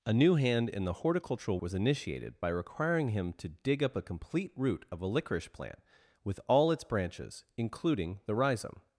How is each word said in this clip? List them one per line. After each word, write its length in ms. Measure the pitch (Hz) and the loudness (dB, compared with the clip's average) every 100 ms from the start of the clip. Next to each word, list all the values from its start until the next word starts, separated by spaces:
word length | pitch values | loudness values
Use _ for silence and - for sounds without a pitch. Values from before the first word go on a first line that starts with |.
A 100 | - | 2
new 200 | 113 160 | 6 6
hand 340 | 170 127 117 117 | 6 4 2 0
in 180 | 101 | 0
the 80 | 92 | -2
horticultural 640 | 85 160 170 - 127 - 90 | 0 0 0 -2 -4 -2 -2
was 120 | 87 | 0
initiated 680 | 95 113 143 - 67 57 60 | 0 2 0 -2 -6 -8 -4
by 80 | 87 | -2
requiring 640 | 87 - - 160 165 135 | -2 -4 -4 0 0 0
him 220 | 107 87 | 0 -2
to 140 | 85 85 | -4 -10
dig 360 | 78 131 143 | -4 -2 0
up 120 | 139 - | 0 -2
a 60 | |
complete 500 | - 85 - 165 196 - | -6 -10 -4 -4 -4 -2
root 280 | 131 92 - | 0 0 -6
of 100 | 85 | -6
a 60 | 95 | -2
licorice 400 | 123 - 85 - | -2 -2 -4 -4
plant 320 | - 64 - _ _ _ _ | -12 -12 -12 _ _ _ _
with 160 | 101 95 - | -6 -6 4
all 240 | 131 160 | 4 6
its 100 | 160 | 2
branches 640 | - 107 87 - 58 - _ - | 0 -2 -2 -6 -12 -14 _ -6
including 640 | 113 - 170 127 82 98 - | -6 -2 0 0 -2 -6 -4
the 80 | |
rhizome. 480 | 107 139 117 - - _ | 0 2 0 -6 -14 _